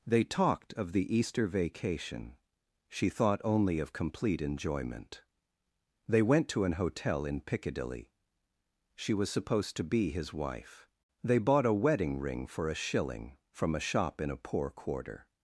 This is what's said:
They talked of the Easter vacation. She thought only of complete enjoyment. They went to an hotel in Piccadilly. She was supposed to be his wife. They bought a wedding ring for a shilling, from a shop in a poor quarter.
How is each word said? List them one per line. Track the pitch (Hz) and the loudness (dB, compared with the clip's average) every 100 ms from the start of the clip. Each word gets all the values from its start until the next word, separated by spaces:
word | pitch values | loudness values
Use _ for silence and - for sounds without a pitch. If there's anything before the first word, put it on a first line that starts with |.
They | - 117 | 4 2
talked | 110 - 180 101 _ | 2 2 2 2 _
of | - 90 | -6 0
the | 98 95 | 0 2
Easter | 113 117 - | 0 2 0
vacation. | 107 95 87 - 104 78 - 62 57 - _ _ _ _ _ | 0 0 -2 -2 -4 -4 -6 -10 -10 -16 _ _ _ _ _
She | - 98 | 0 0
thought | - 110 101 | 4 2 4
only | 113 107 98 80 | 2 4 4 2
of | 71 | -2
complete | - 82 - 113 80 | -4 -4 -2 -2 0
enjoyment. | 73 71 82 71 62 57 - - _ _ _ _ _ _ _ _ - | -2 -2 -2 -2 -4 -8 -14 -20 _ _ _ _ _ _ _ _ 2
They | 113 | 4
went | 107 151 - | 6 4 2
to | 117 | 0
an | 92 | 0
hotel | 85 87 - - 76 73 | 2 -2 0 -2 -2 -2
in | 71 | -4
Piccadilly. | - 117 87 73 62 62 55 _ _ _ _ _ _ _ _ - | -4 -4 -4 -6 -6 -8 -14 _ _ _ _ _ _ _ _ -10
She | - | -2
was | 101 85 | 0 0
supposed | - - 110 95 - | -2 0 0 0 -6
to | |
be | 82 117 90 | -2 0 0
his | 82 76 | -2 -6
wife. | 78 71 58 - - - _ _ _ | -4 -4 -6 -12 -20 -20 _ _ _
They | 117 123 | 2 4
bought | 107 143 120 | 6 4 4
a | |
wedding | 104 135 156 78 69 | 4 2 2 0 0
ring | 69 62 65 | -2 -4 -6
for | - 80 | -4 -4
a | 80 | -4
shilling, | - 120 71 57 57 - _ | -2 -2 -2 -6 -12 -16 _
from | - 85 78 | -4 0 0
a | |
shop | - 120 82 - | 0 0 -2 -4
in | 73 | -6
a | 65 | -6
poor | - 92 69 | -4 -2 -2
quarter. | - - 67 60 50 _ _ | -6 -6 -6 -6 -14 _ _